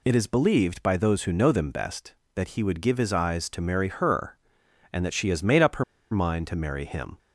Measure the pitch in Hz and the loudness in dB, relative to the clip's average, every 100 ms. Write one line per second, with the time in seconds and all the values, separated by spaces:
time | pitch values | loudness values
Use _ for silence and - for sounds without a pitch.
0 | 127 120 104 120 180 175 90 - - 92 | 4 2 2 2 4 4 2 0 -2 2
1 | 107 101 - 87 135 113 76 62 50 - | 2 2 0 2 2 2 -2 -6 -8 -10
2 | - _ _ - 92 - 101 85 107 127 | -16 _ _ -6 -4 -2 -2 0 0 0
3 | 110 98 85 85 - - 85 92 95 - | 0 0 0 -2 -4 -4 -2 0 -2 -2
4 | 170 98 - _ _ _ _ _ _ 90 | 0 0 -4 _ _ _ _ _ _ -4
5 | 87 - 101 87 95 156 156 - 127 _ | -2 -2 -2 0 2 4 4 2 -6 _
6 | _ 104 87 82 82 85 78 69 71 82 | _ 0 0 0 -4 -4 -4 -6 -6 -8
7 | 55 - _ | -8 -14 _